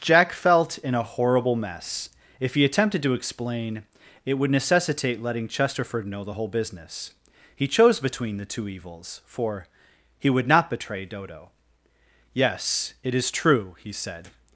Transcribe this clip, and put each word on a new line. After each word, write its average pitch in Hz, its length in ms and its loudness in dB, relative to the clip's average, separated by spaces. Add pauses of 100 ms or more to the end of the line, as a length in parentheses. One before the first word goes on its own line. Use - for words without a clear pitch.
Jack 170 320 6
felt 170 460 4
in 131 160 -2
a 117 80 0
horrible 123 520 2
mess. - 540 -8 (300)
If 127 160 -4
he 143 100 6
attempted 180 380 2
to 135 100 2
explain, 117 720 -6 (420)
it 135 80 0
would 139 160 0
necessitate 139 720 2
letting 117 260 -4
Chesterford 120 600 -2
know 101 160 -8
the 98 100 -8
whole 107 140 -6
business. 95 640 -8 (440)
He 139 120 -2
chose 226 320 6
between 120 380 -4
the 101 80 -8
two 107 220 -8
evils, 87 600 -14
for 107 400 -6 (500)
he 139 120 2
would 127 180 2
not 160 240 6
betray 101 340 -6
Dodo. 90 440 -14 (840)
"Yes, - 600 -2 (100)
it 127 100 -2
is 127 160 -2
true," 104 500 0
he 107 120 -12
said. 85 380 -12 (260)